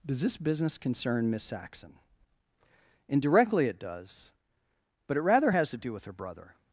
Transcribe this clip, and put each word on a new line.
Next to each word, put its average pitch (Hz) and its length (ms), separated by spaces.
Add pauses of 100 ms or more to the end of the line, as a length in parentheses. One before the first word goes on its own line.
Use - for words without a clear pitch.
"Does 135 160
this 214 160
business 156 420
concern 117 500
Miss 110 140
Saxon?" - 560 (1080)
"Indirectly 151 600
it 104 120
does. 90 520 (760)
But 139 100
it 147 60
rather 233 300
has 175 220
to 123 60
do 117 140
with 101 140
her 101 80
brother." 92 420 (180)